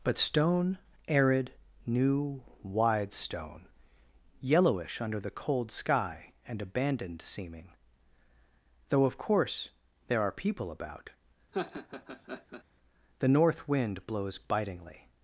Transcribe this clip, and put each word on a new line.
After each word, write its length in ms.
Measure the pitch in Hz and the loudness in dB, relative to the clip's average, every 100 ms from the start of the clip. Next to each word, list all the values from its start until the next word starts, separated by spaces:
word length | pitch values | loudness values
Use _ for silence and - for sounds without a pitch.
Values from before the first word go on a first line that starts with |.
But 140 | - 120 | 0 2
stone, 600 | - 151 160 180 180 190 - - - | 2 4 4 4 2 -2 -10 -18 2
arid, 440 | 147 135 131 127 - - - - | 4 6 4 0 -10 -20 -10 -2
new, 560 | 120 135 139 143 135 - - | 2 4 2 -2 -6 -14 -14
wide 480 | 98 101 113 107 101 | -4 2 2 2 -2
stone, 560 | - - 87 78 78 - - - _ - - - - | -8 -8 -8 -8 -14 -20 -20 -20 _ -20 -20 -20 -10
yellowish 600 | 127 156 180 95 78 - | 2 4 4 2 -4 -6
under 180 | 113 107 | -4 -4
the 100 | 101 | -6
cold 420 | - - 131 113 | -6 -2 -2 -2
sky 600 | - - 135 95 82 - _ - | -6 0 0 0 -8 -18 _ -10
and 140 | 110 | -8
abandoned 600 | 98 123 139 127 90 85 | -4 -2 -2 -2 -4 -8
seeming. 520 | - - 87 82 87 _ _ _ _ _ _ _ _ _ _ _ _ | -8 -8 -10 -12 -18 _ _ _ _ _ _ _ _ _ _ _ _
Though, 160 | 139 | 4
of 140 | 135 - | 4 2
course, 520 | - 208 135 - - _ _ _ _ | 0 2 2 -2 -6 _ _ _ _
there 140 | 117 | 0
are 100 | 101 | 0
people 400 | - 202 214 92 | -2 -4 -4 -8
about. 380 | 80 80 76 - _ _ _ _ 392 - - - 135 - 127 - 127 _ 123 _ _ _ _ _ _ | -8 -10 -12 -16 _ _ _ _ -6 -6 -10 -14 -18 -16 -18 -14 -14 _ -20 _ _ _ _ _ _
The 80 | 131 | 4
north 400 | 143 165 - - | 6 4 2 -2
wind 380 | 143 113 92 - | 0 0 -4 -4
blows 300 | 110 98 - | -4 -4 -8
bitingly. 720 | _ 107 101 90 82 80 _ _ | _ 0 0 -8 -14 -20 _ _